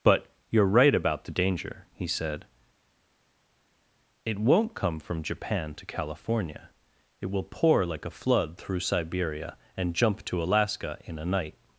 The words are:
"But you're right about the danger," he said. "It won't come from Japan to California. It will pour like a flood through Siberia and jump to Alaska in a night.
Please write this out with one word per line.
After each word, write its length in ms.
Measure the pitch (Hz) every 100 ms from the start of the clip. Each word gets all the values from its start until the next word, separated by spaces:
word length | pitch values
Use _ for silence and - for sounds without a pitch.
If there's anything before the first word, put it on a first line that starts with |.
"But 220 | 110 95 - _ _
you're 160 | 110
right 300 | 98 107 143
about 300 | 104 80 76
the 60 | -
danger," 540 | 78 92 87 - - -
he 140 | _ -
said. 400 | - 80 76 - _ _ _ _ _ _ _ _ _ _ _ _ _ _ _ _ _
"It 140 | - 101
won't 360 | 110 180 226
come 260 | - 90 80
from 240 | - 82
Japan 500 | 78 82 - 101 78
to 100 | 76
California. 840 | - - 76 76 - 113 82 - - _ _ _ _ _
It 120 | 101
will 120 | 98
pour 420 | 85 - 165 131
like 200 | 87 80
a 60 | -
flood 500 | - 127 120 80 85
through 220 | - 92
Siberia 760 | - 92 82 90 85 76 78 - _
and 200 | - 90
jump 320 | 87 113 101 -
to 160 | 90
Alaska 560 | 82 104 104 - 78 - -
in 120 | 80
a 60 |
night. 320 | 82 95 78 _ _